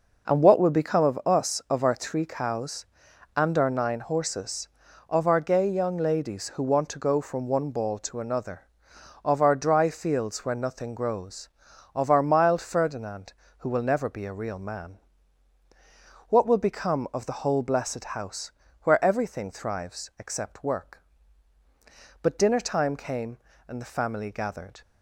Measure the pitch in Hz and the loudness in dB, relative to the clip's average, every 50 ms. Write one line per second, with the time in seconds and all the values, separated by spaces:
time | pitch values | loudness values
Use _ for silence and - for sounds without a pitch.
0 | _ _ _ _ _ - 143 147 147 185 214 - 180 170 151 156 156 - - 180 | _ _ _ _ _ 0 2 8 8 8 8 8 6 4 4 2 0 2 2 4
1 | 156 143 123 - - - 185 160 - - - - _ _ 147 127 131 127 120 - | 4 4 2 0 0 2 2 2 2 -2 -8 -8 _ _ -2 2 2 2 2 0
2 | - - - 160 160 - - - 127 117 117 113 127 151 - - - _ _ _ | -6 -6 -4 -4 -4 -4 -6 -4 -4 -2 -2 -4 -6 -8 -10 -14 -14 _ _ _
3 | _ _ _ _ - _ _ 147 156 165 165 160 135 131 127 127 120 120 117 117 | _ _ _ _ -20 _ _ 0 0 2 4 2 2 2 2 0 0 0 -2 -4
4 | 117 - 160 160 160 - - 104 95 - - - - _ _ _ _ - - - | -4 -2 -2 -2 -2 -2 -6 -6 -8 -8 -10 -10 -12 _ _ _ _ -20 -20 -20
5 | _ _ - 165 160 170 165 165 160 - 180 185 190 202 190 190 180 180 180 175 | _ _ -2 2 4 4 2 2 4 2 2 2 2 2 0 0 -2 -2 -2 0
6 | 160 156 160 160 139 117 101 95 - - - - 139 131 139 147 151 - - 147 | 0 0 0 0 -2 -6 -8 -10 -10 -10 -6 -4 0 2 2 2 2 -2 -10 -4
7 | - 143 143 147 143 - - 127 127 123 131 135 147 147 123 120 110 107 107 104 | 0 0 0 0 -2 -4 -8 -8 -4 -2 -2 -2 -2 -2 -4 -2 -2 -2 -4 -6
8 | - - - 120 113 117 123 123 107 104 90 - _ _ _ _ _ _ - - | -8 -10 -10 -8 -6 -4 -4 -4 -4 -8 -14 -14 _ _ _ _ _ _ -20 -20
9 | - - - - - 143 143 139 151 143 143 135 139 156 156 156 160 165 151 - | -20 -20 -20 -6 -2 -2 2 4 4 4 4 4 2 2 4 4 4 2 0 -4
10 | - 170 147 127 113 107 - - - 127 123 120 123 127 - - 127 117 117 113 | -2 -2 0 0 -2 -4 -8 -8 -4 -4 -4 -2 -4 -4 -4 -6 -10 -10 -6 -4
11 | 123 120 110 98 90 95 - - - _ _ _ _ _ - - - _ _ 131 | -4 -4 -4 -4 -8 -12 -14 -18 -18 _ _ _ _ _ -20 -20 -20 _ _ -4
12 | 135 135 147 143 139 147 156 160 165 170 175 165 - - - 170 165 160 143 123 | 2 4 4 4 6 4 4 4 6 4 2 0 -2 -2 0 0 0 0 -2 -6
13 | 110 104 101 98 95 - _ _ _ _ _ _ - 127 120 123 120 123 139 139 | -10 -10 -10 -12 -14 -18 _ _ _ _ _ _ -6 -2 -2 0 2 0 0 0
14 | 139 110 - 107 101 98 95 98 110 113 101 95 95 101 110 101 85 90 98 _ | 0 -6 -6 -6 -8 -8 -8 -8 -8 -8 -8 -8 -8 -10 -10 -10 -12 -14 -18 _
15 | _ _ _ _ _ _ _ _ _ _ _ _ _ _ _ _ _ _ _ _ | _ _ _ _ _ _ _ _ _ _ _ _ _ _ _ _ _ _ _ _
16 | _ - - - - _ 214 240 - 214 240 214 - 196 - - - 190 160 139 | _ -20 -20 -20 -4 _ 4 4 6 6 2 2 2 -2 -4 -2 -2 -2 -2 -2
17 | 123 - - 127 117 - 127 - - 143 139 139 127 127 131 123 117 - - 117 | -2 -6 -6 -8 -8 -8 -10 -4 -2 0 0 0 0 0 0 0 0 -4 -10 -10
18 | - - - 117 104 92 - - - - _ _ _ _ _ _ _ 165 156 - | -12 -10 -10 -10 -10 -10 -10 -12 -14 -14 _ _ _ _ _ _ _ 4 4 6
19 | - 185 196 240 233 - - 127 104 95 - - - 117 101 92 87 90 - - | 6 4 4 2 -2 -4 -4 -8 -8 -8 -10 -8 -6 -6 -6 -6 -6 -10 -12 -14
20 | - - _ - - - - - 107 - _ - - 143 131 98 - _ - - | -16 -16 _ -18 -12 -10 -8 -8 -8 -8 _ -8 -4 -4 -4 -4 -6 _ -20 -20
21 | _ _ _ _ _ _ _ _ _ _ _ _ _ _ _ _ _ _ _ - | _ _ _ _ _ _ _ _ _ _ _ _ _ _ _ _ _ _ _ -20
22 | - - _ _ - 165 - - 196 214 233 240 - - - 170 147 143 143 - | -20 -20 _ _ -2 -2 2 4 2 4 4 0 -2 -2 -2 0 0 0 -2 -4
23 | - - 131 120 113 113 120 _ _ _ _ _ _ - 127 123 120 - - - | -6 -6 -6 -6 -6 -8 -10 _ _ _ _ _ _ -12 -10 -10 -10 -6 -4 -4
24 | 120 117 113 107 107 104 101 - 107 104 98 90 85 98 _ - _ _ _ _ | -2 -2 -4 -6 -8 -8 -6 -6 -8 -6 -8 -10 -16 -16 _ -20 _ _ _ _